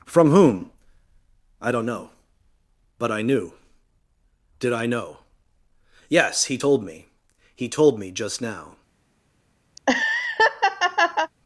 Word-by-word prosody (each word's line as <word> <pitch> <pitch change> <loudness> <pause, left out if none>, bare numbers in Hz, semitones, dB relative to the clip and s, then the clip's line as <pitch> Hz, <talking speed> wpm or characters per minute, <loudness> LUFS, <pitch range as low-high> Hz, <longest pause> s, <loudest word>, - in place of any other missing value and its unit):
"From 165 -3 +5
whom?" 155 - +5 0.9
"I 120 - -1
don't 120 -2 -2
know. 120 -2 -7 0.9
But 120 -1 -3
I 110 0 -3
knew. 135 +5 -1 1.1
Did 125 -1 -1
I 115 0 -3
know? 120 -3 -5 0.9
Yes, - - +3
he 130 - -4
told 135 -3 +1
me. 80 -4 -18 0.5
He 125 - -6
told 145 -1 +3
me 95 -2 -12
just - - -6
now." - - -10
120 Hz, 105 wpm, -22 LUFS, 110-140 Hz, 1.1 s, From